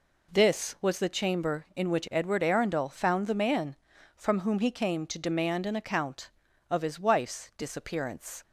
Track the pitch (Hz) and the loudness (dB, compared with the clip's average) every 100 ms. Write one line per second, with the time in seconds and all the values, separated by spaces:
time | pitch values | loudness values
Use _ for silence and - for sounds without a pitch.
0 | _ _ _ 180 214 - - - 196 180 | _ _ _ 4 4 4 -6 -2 -2 0
1 | 190 - 190 180 160 156 - - 180 170 | -2 0 -2 0 0 -2 -6 -4 0 0
2 | - 160 170 202 165 202 226 165 135 - | 0 -2 0 2 4 4 2 0 -2 0
3 | 190 180 202 208 214 269 151 139 _ - | 0 2 0 0 2 0 -2 -8 _ -20
4 | - _ - 202 190 208 240 240 208 165 | -20 _ 0 0 2 2 0 0 -2 -2
5 | 156 170 170 165 165 175 196 214 - 190 | -4 -4 -2 0 0 -2 -2 -6 -2 -2
6 | 143 131 - _ _ _ _ 170 160 151 | -2 -8 -20 _ _ _ _ -2 -2 0
7 | 202 196 123 - - - 143 - - 165 | 2 2 2 -10 -14 -10 -8 -8 -6 -4
8 | 131 104 - - _ | -4 -6 -12 -16 _